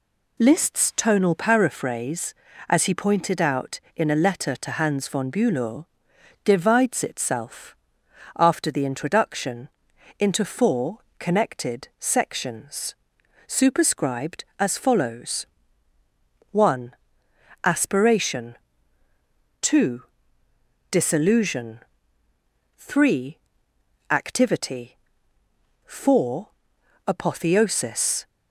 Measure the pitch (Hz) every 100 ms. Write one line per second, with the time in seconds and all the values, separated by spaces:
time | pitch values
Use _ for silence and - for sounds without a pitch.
0 | _ _ _ _ 240 349 - - - -
1 | 226 202 180 165 - 226 165 - 131 117
2 | 123 170 - _ _ - - 170 - 175
3 | 202 202 - 185 156 131 - - _ -
4 | 156 151 190 180 - 127 - - 156 139
5 | - 143 131 190 240 147 113 117 165 _
6 | _ _ - _ - 196 185 240 262 -
7 | - - - 123 113 - - _ _ _
8 | _ - - - 170 156 160 139 139 131
9 | 143 214 - - 135 120 127 _ _ _
10 | - _ 208 180 196 - 233 127 131 220
11 | _ _ - 180 226 - 131 120 - _
12 | - 247 - - 131 113 - - - -
13 | _ _ _ _ _ - 262 302 330 -
14 | 139 120 147 - - - 196 - 262 233
15 | 123 117 - - - _ _ _ _ _
16 | _ _ _ _ _ 202 208 127 120 _
17 | _ _ _ _ _ - 180 165 - 196
18 | 226 220 - 127 117 117 _ _ _ _
19 | _ _ _ _ _ _ - 302 175 120
20 | _ _ _ _ _ _ _ _ _ 175
21 | - 156 165 233 202 131 117 113 _ _
22 | _ _ _ _ _ _ _ _ - 277
23 | 285 147 127 - _ _ _ _ _ _
24 | _ 147 - - 254 170 - 127 120 _
25 | _ _ _ _ _ _ _ _ _ -
26 | - 262 123 135 214 _ _ _ _ _
27 | - 185 175 - 165 190 220 - 117 -
28 | - - - _ _